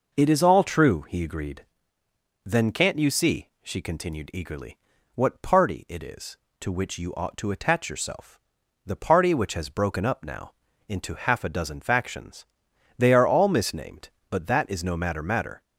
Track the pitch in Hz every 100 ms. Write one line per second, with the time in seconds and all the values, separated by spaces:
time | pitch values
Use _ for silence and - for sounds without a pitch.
0 | _ - 143 151 175 190 - - 151 82
1 | - 90 80 80 73 69 _ _ _ _
2 | _ _ _ _ - 117 113 - 185 151
3 | 147 - 165 87 - _ - 98 85 80
4 | 90 78 71 92 82 76 58 - _ _
5 | _ - 127 - - 185 156 78 - 85
6 | 76 - - - _ _ - 90 95 -
7 | 87 - 87 - 104 95 - 165 - 76
8 | - - - _ _ _ _ _ - 95
9 | - 165 180 156 98 - 78 - 101 98
10 | 107 - 73 65 - _ _ _ - 95
11 | - 80 - 123 87 85 80 73 - 123
12 | - - - - _ _ _ _ _ -
13 | 123 127 120 143 202 147 92 78 50 -
14 | - _ _ 95 80 131 - 82 90 85
15 | 87 76 80 113 78 - _